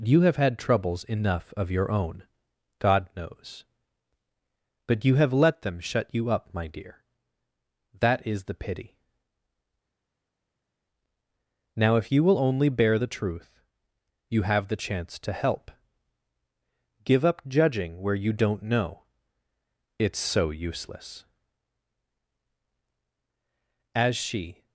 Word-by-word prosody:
You 140 Hz, +9 st, +6 dB
have 175 Hz, -3 st, +5 dB
had 135 Hz, -4 st, +2 dB
troubles 95 Hz, -8 st, 0 dB
enough 105 Hz, -6 st, -3 dB
of 100 Hz, -4 st, -3 dB
your 95 Hz, +2 st, -1 dB
own, 100 Hz, -6 st, -3 dB, 0.6 s
God 95 Hz, -2 st, +3 dB
knows. 85 Hz, -3 st, -13 dB, 1.2 s
But 120 Hz, -2 st, 0 dB
you 135 Hz, -, +6 dB
have 150 Hz, -1 st, +4 dB
let 160 Hz, +4 st, +4 dB
them 90 Hz, -5 st, -6 dB
shut 85 Hz, -, -3 dB
you 115 Hz, 0 st, -2 dB
up, 110 Hz, -3 st, -2 dB
my 85 Hz, -1 st, -5 dB
dear. 80 Hz, -, -15 dB, 1.0 s
That 120 Hz, +4 st, +2 dB
is 105 Hz, -4 st, -5 dB
the -, -, -8 dB
pity. -, -, -10 dB, 2.8 s
Now, 110 Hz, +1 st, +4 dB
if 115 Hz, +3 st, -1 dB
you 140 Hz, +2 st, +6 dB
will 195 Hz, +3 st, +5 dB
only 135 Hz, +2 st, +3 dB
bear 115 Hz, -5 st, +3 dB
the 125 Hz, -, 0 dB
truth, 85 Hz, -8 st, -8 dB, 0.7 s
you 110 Hz, -2 st, +2 dB
have 105 Hz, 0 st, +1 dB
the 110 Hz, -, -3 dB
chance 90 Hz, -4 st, -7 dB
to -, -, -6 dB
help. -, -, -2 dB, 1.3 s
Give 130 Hz, +3 st, +4 dB
up 170 Hz, -4 st, +2 dB
judging 115 Hz, -, +1 dB
where 100 Hz, 0 st, 0 dB
you 105 Hz, +3 st, -1 dB
don't 105 Hz, -2 st, 0 dB
know. 110 Hz, -4 st, -2 dB, 1.0 s
It's -, -, 0 dB
so 80 Hz, -, +1 dB
useless." 80 Hz, +2 st, -10 dB, 2.7 s
As 120 Hz, +1 st, +2 dB
she 100 Hz, -7 st, -5 dB
110 Hz, 120 wpm, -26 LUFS, 95-130 Hz, 2.8 s, You